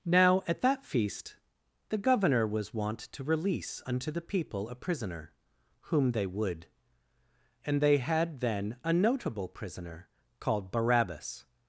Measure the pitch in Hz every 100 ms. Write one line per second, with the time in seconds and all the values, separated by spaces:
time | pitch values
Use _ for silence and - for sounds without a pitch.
0 | 170 180 185 185 - 170 254 269 - 127
1 | 104 - - - _ _ _ _ _ 214
2 | 254 247 190 123 110 107 104 110 104 110
3 | - - 135 156 185 139 - - - 127
4 | 151 156 - 190 - 101 113 127 - 151
5 | 104 85 78 _ _ _ _ _ - 156
6 | 131 113 98 95 104 82 - _ _ _
7 | _ _ _ _ _ _ - 143 147 143
8 | 123 160 170 139 120 101 101 117 165 170
9 | 208 269 - 107 92 - 98 92 87 82
10 | - _ _ _ - 107 95 117 117 120
11 | 101 80 - - _ _